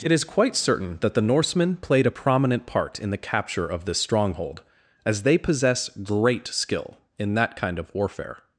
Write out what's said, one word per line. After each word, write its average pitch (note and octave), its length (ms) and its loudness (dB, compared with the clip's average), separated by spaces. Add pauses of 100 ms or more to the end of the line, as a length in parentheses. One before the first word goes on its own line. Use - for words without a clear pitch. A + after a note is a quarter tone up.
It D#3 80 0
is D#3 120 2
quite A#3 320 0
certain F2+ 460 -2
that G#2+ 120 0
the A#2+ 80 2
Norsemen D#3+ 560 2
played C3+ 300 2
a A#2+ 40 2
prominent B2+ 560 2
part - 340 -4
in G#2+ 100 -4
the G2+ 80 -2
capture G2 500 -4
of E2+ 160 -4
this F2 160 -2
stronghold, F#2+ 640 -2 (420)
as G#2 180 -2
they D3+ 140 4
possess C3 520 0
great G#2 580 0
skill - 500 -4 (200)
in G#2 160 -2
that A2+ 240 0
kind F2+ 200 -2
of E2 160 -10
warfare. - 480 -4 (160)